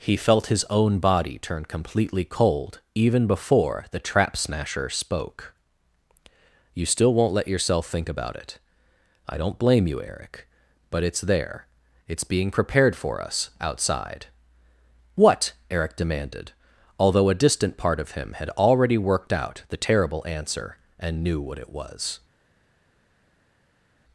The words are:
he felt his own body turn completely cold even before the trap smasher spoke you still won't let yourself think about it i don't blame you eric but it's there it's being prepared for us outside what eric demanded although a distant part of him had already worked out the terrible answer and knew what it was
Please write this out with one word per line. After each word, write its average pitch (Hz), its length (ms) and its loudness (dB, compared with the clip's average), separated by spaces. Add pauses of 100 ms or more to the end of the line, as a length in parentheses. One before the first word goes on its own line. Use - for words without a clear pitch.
he 101 140 2
felt 110 300 4
his 104 200 0
own 107 300 2
body 87 400 2
turn 78 280 -10
completely 92 600 -4
cold 76 560 0 (140)
even 117 320 2
before 95 640 2
the - 80 -6
trap - 380 0
smasher 71 500 -6
spoke - 680 -8 (1200)
you 87 120 -2
still 120 280 4
won't 113 200 2
let 101 140 -2
yourself 92 380 0
think 85 220 -4
about 60 300 -8
it - 220 -18 (680)
i - 80 -10
don't 80 220 -4
blame 117 300 4
you 65 140 -4
eric - 460 -16 (420)
but 85 140 -2
it's 87 160 -4
there 87 480 -2 (400)
it's 82 160 -6
being 95 260 -2
prepared 117 460 2
for 53 260 -6
us - 280 -6 (100)
outside 67 680 -4 (880)
what - 360 4 (180)
eric 80 280 -2
demanded 71 560 -4 (440)
although 98 300 6
a 92 140 2
distant 107 340 2
part 82 240 -2
of 73 120 -8
him 64 280 -8
had 78 120 -6
already 120 440 4
worked 95 380 0
out - 340 -6
the - 180 -6
terrible 85 440 2
answer 78 500 -8 (220)
and 82 240 -4
knew 82 180 0
what 69 160 -10
it 60 140 -16
was - 480 -10 (2000)